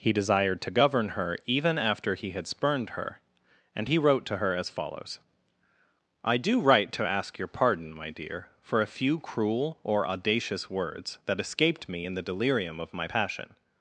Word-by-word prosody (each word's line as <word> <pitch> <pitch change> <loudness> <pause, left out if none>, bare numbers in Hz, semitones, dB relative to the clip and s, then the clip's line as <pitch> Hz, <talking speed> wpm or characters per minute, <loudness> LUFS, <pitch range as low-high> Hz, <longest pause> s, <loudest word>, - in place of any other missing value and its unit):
He 110 - +3
desired 100 -3 +2
to - - -5
govern 125 -1 +4
her 85 -2 -3
even 145 +6 +2
after 105 -5 +1
he 95 +1 -7
had 90 -3 -7
spurned 140 -7 -1
her; - - -7 0.5
and 105 +2 -4
he 160 +4 +4
wrote 145 -5 +4
to 100 - -3
her 95 -1 0
as 90 0 -2
follows: - - -7 1.0
"I 115 +2 +3
do 220 - +2
write 130 - +6
to - - -1
ask - - -2
your - - -5
pardon, 80 -1 +1
my 80 0 -9
dear, 80 - -9 0.2
for 115 - +2
a 110 - 0
few 135 +9 0
cruel 125 +5 -2
or 105 -1 +1
audacious 105 +5 -1
words - - -5
that - - 0
escaped 160 +1 +1
me 90 -1 -6
in 90 - -6
the 95 - -4
delirium 90 -3 -1
of 80 - -9
my - - -4
passion. - - -2
105 Hz, 185 wpm, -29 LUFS, 95-135 Hz, 1.0 s, write